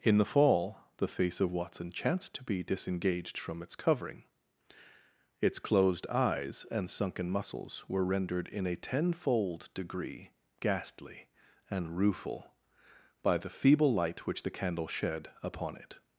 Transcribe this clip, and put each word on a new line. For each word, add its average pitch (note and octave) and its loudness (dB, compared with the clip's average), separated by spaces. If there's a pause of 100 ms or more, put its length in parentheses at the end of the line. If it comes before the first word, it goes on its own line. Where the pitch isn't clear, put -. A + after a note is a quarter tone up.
In G#2 8
the G#2 6
fall, G#2+ 4 (180)
the F#2 0
face F#2 0
of F2+ 2
Watson F2 -6
chanced - -2
to - -12
be F#2 -2
disengaged F2+ -2
from E2+ -8
its - -10
covering. A#2+ -2 (1200)
Its G2+ 2
closed F#2+ 4
eyes A2+ -2
and F#2+ -2
sunken F2+ -2
muscles - -6
were F#2+ 0
rendered F2+ 0
in G2 -4
a F2+ -2
tenfold B2 -2
degree E2+ -6 (320)
ghastly - -4 (420)
and F2 -4
rueful F#2 0 (680)
by F#2 4
the F2 -4
feeble C#3+ 6
light E2+ 0
which - -2
the F#2+ -2
candle E2+ -2
shed E2 -4 (120)
upon F2 -6
it. - -18 (200)